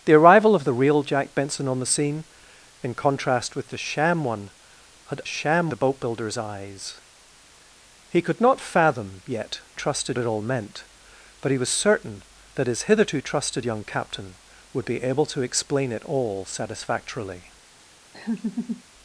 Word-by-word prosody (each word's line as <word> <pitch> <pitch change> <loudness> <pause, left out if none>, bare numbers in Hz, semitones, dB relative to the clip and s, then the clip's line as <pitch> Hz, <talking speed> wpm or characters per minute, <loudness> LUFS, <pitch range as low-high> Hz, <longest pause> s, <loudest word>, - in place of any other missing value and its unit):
The 160 - +7
arrival 195 +8 +10
of 185 - 0
the 145 - +1
real 145 +4 +4
Jack 140 -1 -2
Benson 140 0 -2
on 130 0 -1
the 125 - -4
scene, 150 +4 +1 0.6
in 120 -4 -5
contrast 135 -3 0
with - - -7
the - - -10
sham 165 +2 +1
one, 110 -5 -5 0.6
had - - -7
sham 160 +2 +1
the - - -6
boatbuilder's 125 -5 -2
eyes. 100 -4 -9 1.1
He 175 - +4
could 165 +2 -3
not 255 +3 +5
fathom, 125 - +1
yet, - - -6
trusted - - -2
it 125 - -2
all 110 -2 -2
meant, 115 -2 -5 0.6
but 140 - -2
he 135 - +2
was 125 - -1
certain 110 - +2 0.3
that 135 - 0
his 120 -3 -1
hitherto 210 -10 +3
trusted 140 -3 -3
young 110 -4 -4
captain 95 -1 -7 0.4
would - - -4
be - - -4
able 135 +4 +1
to 135 -3 -4
explain 135 +1 0
it 110 - -7
all 120 - -3
satisfactorily. 90 -1 -7
135 Hz, 150 wpm, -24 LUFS, 115-150 Hz, 1.1 s, arrival